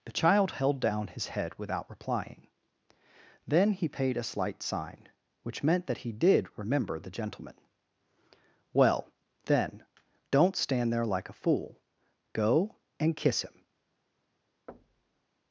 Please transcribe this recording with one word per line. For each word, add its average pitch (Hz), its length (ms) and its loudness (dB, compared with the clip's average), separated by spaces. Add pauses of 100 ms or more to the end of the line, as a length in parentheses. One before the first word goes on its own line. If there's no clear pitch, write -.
The - 60 -10
child 196 400 4
held 135 280 0
down 107 280 0
his - 200 -10
head 85 300 -6
without 95 340 -6
replying. - 580 -6 (1000)
Then 185 260 4
he 170 160 -2
paid 131 280 -2
a 117 60 -4
slight 98 400 -4
sign 82 460 -8 (320)
which - 220 -8
meant 175 240 0
that 117 120 -4
he 120 120 -6
did 120 360 2 (100)
remember 104 420 -2
the 92 100 -12
gentleman. - 460 -8 (1160)
"Well! 123 360 4 (360)
Then, 107 400 0 (460)
don't 165 260 4
stand 120 340 0
there 117 140 0
like 95 240 -2
a - 100 -16
fool; 123 420 -2 (520)
go 131 420 2 (240)
and 156 180 0
kiss - 240 0
him." - 220 -16 (1900)